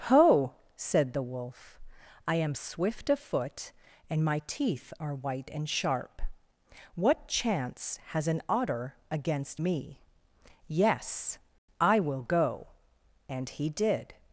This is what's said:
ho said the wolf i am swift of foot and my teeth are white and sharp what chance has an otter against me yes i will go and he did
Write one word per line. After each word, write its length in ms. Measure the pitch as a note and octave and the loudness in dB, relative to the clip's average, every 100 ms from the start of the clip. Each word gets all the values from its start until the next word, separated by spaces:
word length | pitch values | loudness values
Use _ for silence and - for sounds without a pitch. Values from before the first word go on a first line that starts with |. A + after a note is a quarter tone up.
ho 480 | - C4+ E4 D#3+ C3 - _ | 8 8 10 8 2 -6 _
said 380 | - - E3+ C3 | -4 2 4 4
the 80 | C3+ | -2
wolf 580 | B2 B2+ B2 - - - - - - - - | -6 -8 -10 -12 -20 -16 -16 -16 -20 -10 -2
i 80 | |
am 200 | E3 D#3 | 0 0
swift 520 | C#3+ - - F#3+ - - | -2 -6 -2 -2 -2 0
of 80 | C#4 | -2
foot 520 | - D3 B2+ - - _ - - _ | 0 -4 -2 -10 -14 _ -20 -20 _
and 160 | D#3 | 0
my 160 | D#3 D3+ - | 0 -2 -6
teeth 440 | - C#4 C3 - - | -4 -2 -2 -8 -10
are 140 | D3+ | -8
white 380 | C#3 C#3 C3 C3 | -6 -6 -6 -8
and 160 | D3 D3+ | -8 -4
sharp 540 | - E3+ B2+ - - - - _ _ _ - - | -2 0 -2 -4 -2 -2 -2 _ _ _ -20 -16
what 320 | - G3+ E4 - | 0 2 2 -2
chance 720 | - A#3 F3 B2+ - - - - | -2 0 -2 -4 -6 -6 -6 -4
has 200 | D#3+ D#3 | -2 0
an 140 | E3 - | -2 0
otter 460 | A3 A3 A#2+ B2+ - _ | -2 0 -4 -6 -12 _
against 500 | D#3 D3 C#3+ C#3 - | -4 -2 -2 -4 -2
me 400 | F3 D#3+ B2 - - _ _ _ - - - | -2 -2 -4 -18 -20 _ _ _ -20 -20 -4
yes 680 | D#3 G#3+ A#2+ - - - - _ _ _ _ | 2 2 2 -4 -4 -6 -10 _ _ _ _
i 180 | F3 A3 | 4 4
will 240 | D3+ C3+ | 2 -4
go 440 | B2 E3+ C#3+ - - - _ _ _ _ - | 0 2 2 -2 -12 -20 _ _ _ _ -10
and 220 | C3 B2+ | -8 -6
he 200 | - D3+ | -4 -6
did 440 | D3+ G#3+ C#3+ - - _ | 0 0 0 -4 -20 _